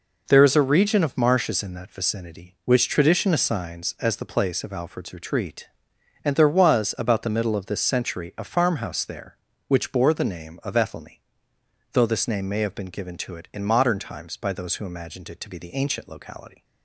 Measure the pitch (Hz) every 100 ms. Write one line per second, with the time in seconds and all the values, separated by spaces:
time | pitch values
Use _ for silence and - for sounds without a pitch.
0 | _ _ - 139 139 156 135 151 208 208
1 | 170 - 123 127 - 107 98 90 90 -
2 | - 101 87 80 90 _ - 123 - -
3 | 143 175 196 170 - 101 85 85 - -
4 | 117 - - - 95 85 101 92 85 -
5 | 87 87 - 131 87 - - _ _ _
6 | _ _ 147 139 151 170 175 120 104 -
7 | 117 113 113 110 113 107 95 104 - 127
8 | 117 - 85 - 107 - 175 151 104 -
9 | - 82 - _ _ _ _ 131 - 123
10 | 131 160 131 85 80 82 104 113 110 87
11 | 76 - _ _ _ _ _ _ _ 131
12 | 113 110 - 104 95 104 104 - 92 98
13 | 90 87 - 85 - 101 101 117 131 98
14 | - 82 87 - 104 95 90 - 101 87
15 | 85 92 87 87 98 90 87 135 139 -
16 | - 78 - - - - _ _